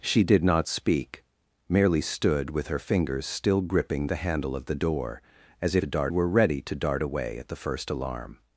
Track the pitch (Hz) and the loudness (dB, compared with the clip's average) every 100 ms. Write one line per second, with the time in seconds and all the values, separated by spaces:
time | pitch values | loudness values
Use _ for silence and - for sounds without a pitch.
0 | - 117 92 98 90 80 - - - 78 | 2 2 6 6 6 2 0 -4 0 0
1 | 62 - _ _ _ _ _ 92 98 80 | -2 -16 _ _ _ _ _ 4 4 2
2 | - - 101 73 69 76 73 73 - 101 | -2 0 0 0 -2 -6 -4 -6 0 0
3 | 76 67 71 - 104 98 90 90 - 71 | 0 -2 -6 -2 0 0 2 0 0 -4
4 | 71 82 87 78 69 65 65 73 82 76 | -2 -2 -2 -2 -2 -6 -6 -2 0 0
5 | 60 58 _ _ - _ 87 90 80 76 | -4 -10 _ _ -20 _ 0 2 0 -2
6 | 69 87 87 104 101 71 - 71 78 69 | 0 2 2 4 4 0 -4 -4 -2 0
7 | 73 71 60 57 - - - 64 - 67 | -2 -2 -4 -8 -10 -8 -6 -6 -4 -4
8 | 65 60 60 62 _ | -4 -6 -10 -16 _